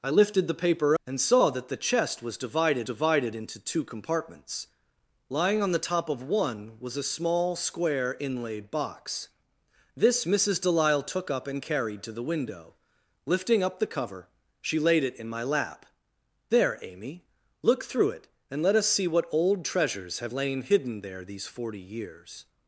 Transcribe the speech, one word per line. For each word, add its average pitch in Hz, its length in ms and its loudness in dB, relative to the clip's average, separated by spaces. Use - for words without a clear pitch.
I 131 60 -2
lifted 196 380 4
the 156 80 -2
paper 160 500 2
and 135 160 -4
saw 226 300 6
that 127 160 -6
the 127 100 -4
chest - 460 0
was 117 140 -6
divided 131 520 0
divided 123 540 0
into 110 240 -10
two 156 240 -2
compartments. 117 840 -6
Lying 190 320 2
on 190 100 2
the 165 60 2
top 170 320 0
of 127 120 -2
one 127 560 -2
was 123 200 -6
a 139 40 -2
small, 175 540 0
square, 135 640 -2
inlaid 117 500 -4
box. - 580 -6
This 233 300 4
Missus 196 340 2
DeLisle 156 460 4
took 185 240 -4
up 131 160 -2
and 135 160 -4
carried 113 400 -2
to 113 100 -10
the 117 100 -6
window. 110 520 -4
Lifting 185 380 2
up 185 180 -2
the 220 80 2
cover 101 400 -6
she - 180 -2
laid 160 260 4
it 127 120 -4
in 113 120 -8
my 113 140 -4
lap. 127 440 -2
"There, 165 320 4
Amy, 107 420 -10
look - 200 4
through 185 280 2
it 82 180 -12
and 147 120 -4
let 196 140 4
us 202 100 2
see 190 200 0
what 165 240 2
old 180 340 2
treasures 101 540 -2
have 120 160 -6
lain 135 320 -2
hidden 123 380 2
there 95 220 -8
these 98 220 -10
forty 110 360 -8
years." 92 640 -10